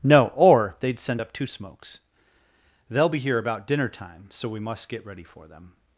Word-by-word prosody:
'No, 135 Hz, -4 st, +7 dB
or 130 Hz, -, +6 dB
they'd 130 Hz, -3 st, -3 dB
send 125 Hz, -3 st, -3 dB
up 115 Hz, -, -9 dB
two 135 Hz, -, -6 dB
smokes. 100 Hz, -5 st, -15 dB, 0.9 s
They'll 150 Hz, +8 st, +2 dB
be 155 Hz, -2 st, -3 dB
here 130 Hz, -3 st, -1 dB
about 110 Hz, -3 st, -5 dB
dinner 140 Hz, -4 st, -1 dB
time, 90 Hz, -2 st, -18 dB
so 120 Hz, +5 st, -8 dB
we 110 Hz, 0 st, -9 dB
must 110 Hz, -1 st, -8 dB
get 115 Hz, -1 st, -10 dB
ready 95 Hz, -4 st, -16 dB
for -, -, -24 dB
them.' 90 Hz, +3 st, -24 dB
115 Hz, 200 wpm, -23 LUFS, 100-135 Hz, 0.9 s, No